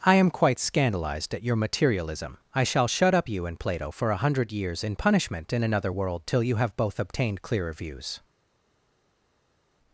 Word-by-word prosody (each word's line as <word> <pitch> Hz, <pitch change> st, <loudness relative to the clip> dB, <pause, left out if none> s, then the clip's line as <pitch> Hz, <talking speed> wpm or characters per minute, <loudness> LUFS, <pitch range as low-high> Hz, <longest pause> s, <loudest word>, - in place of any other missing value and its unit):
I 185 Hz, 0 st, +8 dB
am 190 Hz, -2 st, +7 dB
quite 125 Hz, -4 st, +3 dB
scandalized 90 Hz, -, 0 dB
at -, -, -10 dB
your 120 Hz, 0 st, +1 dB
materialism. 105 Hz, -, 0 dB, 0.2 s
(I 130 Hz, -, +4 dB
shall 125 Hz, 0 st, +3 dB
shut 185 Hz, +10 st, +4 dB
up 175 Hz, -8 st, +3 dB
you 95 Hz, -6 st, -4 dB
and 85 Hz, -1 st, -8 dB
Plato 80 Hz, -5 st, -4 dB
for 115 Hz, +3 st, -1 dB
a 105 Hz, -, -2 dB
hundred 130 Hz, -6 st, +1 dB
years 95 Hz, -2 st, -4 dB
in 105 Hz, -1 st, -3 dB
punishment 165 Hz, -, +1 dB
in 120 Hz, -, +1 dB
another 105 Hz, -4 st, 0 dB
world 90 Hz, -2 st, -3 dB
till 125 Hz, -3 st, +2 dB
you 125 Hz, -2 st, 0 dB
have 110 Hz, -4 st, 0 dB
both 110 Hz, -5 st, -2 dB
obtained 100 Hz, -1 st, -2 dB
clearer 90 Hz, -8 st, -3 dB
views.) 75 Hz, -4 st, -8 dB
110 Hz, 180 wpm, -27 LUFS, 90-125 Hz, 0.2 s, I